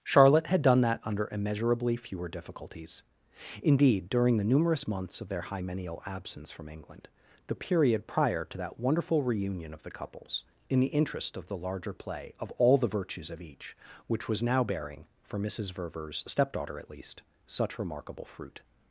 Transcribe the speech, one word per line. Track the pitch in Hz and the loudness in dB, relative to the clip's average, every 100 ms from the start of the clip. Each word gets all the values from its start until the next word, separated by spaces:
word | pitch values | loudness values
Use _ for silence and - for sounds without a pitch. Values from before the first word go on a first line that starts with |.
Charlotte | - 151 139 151 156 | 6 8 8 8 4
had | 185 | 4
done | 139 127 | 6 6
that | 120 - | 4 0
under | 113 104 107 | -2 -2 -2
immeasurably | 107 104 104 117 117 120 | -2 -2 0 0 2 0
fewer | 117 - 90 87 | -2 -4 -6 -6
difficulties | 87 - - 76 82 80 - _ _ _ - - - | -8 -10 -12 -12 -12 -8 -8 _ _ _ -20 -16 -2
indeed | - 139 143 98 90 | 4 6 6 4 0
during | 123 123 113 | 2 4 4
the | |
numerous | 101 139 170 160 - | 4 2 2 0 -2
months | 98 92 - | -4 -4 -6
of | 98 | -4
their | 92 | -6
hymeneal | - 98 92 92 90 82 | -4 -6 -4 -6 -6 -8
absence | - 92 - 76 76 | -8 -8 -6 -8 -8
from | - 78 | -10 -12
England, | 80 - 78 - _ _ _ - | -12 -14 -18 -20 _ _ _ -8
the | |
period | - - 175 139 110 | -6 0 4 6 4
prior | - - 139 85 | 0 2 2 0
to | 80 90 | -4 -6
that | 90 - | -6 -2
wonderful | 123 160 - 160 | 0 0 2 0
reunion | 127 110 98 92 80 | 2 0 -2 -4 -6
of | 78 | -10
the | - | -12
couples, | - - - - - - _ _ | -10 -10 -12 -8 -8 -8 _ _
in | 131 | 0
the | 135 | 2
interest | 147 156 - - | 2 0 -2 -4
of | - 90 | -6 -8
the | 95 | -6
larger | 92 95 101 | -4 -4 -6
play | 92 - 78 71 - | -8 -8 -8 -8 -10
of | 110 - | -10 4
all | 123 135 | 6 6
the | 117 | 4
virtues | 104 92 - 78 | 0 -4 -8 -8
of | 82 | -10
each, | 82 69 - - - - | -12 -14 -16 -16 -20 -20
which | - 113 - | -4 -4 0
was | 107 | 0
now | 120 131 | 2 2
bearing, | 110 87 73 73 - _ | 2 -2 -4 -12 -16 _
for | _ 101 | _ -4
Missus | 104 - 98 | 0 0 -2
Verver's | 90 87 82 78 - - | -6 -8 -6 -6 -4 0
stepdaughter | - 135 78 71 73 | 2 2 -2 -6 -8
at | - | -10
least, | 73 - - _ _ - | -12 -12 -14 _ _ -6
such | - 110 - | -2 -2 -2
remarkable | 92 76 - 71 | -6 -6 -10 -12
fruit. | - - 69 - _ _ _ | -14 -14 -14 -16 _ _ _